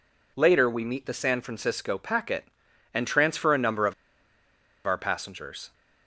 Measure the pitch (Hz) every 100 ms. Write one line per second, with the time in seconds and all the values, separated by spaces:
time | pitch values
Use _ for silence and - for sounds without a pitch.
0 | _ _ _ - 160 170 127 117 113 131
1 | - 123 135 127 - 113 120 - - 98
2 | - 226 214 92 _ _ _ _ _ 117
3 | 120 151 151 - 160 143 120 107 104 98
4 | _ _ _ _ _ _ _ _ - 92
5 | 101 90 - 90 71 - - _ _ _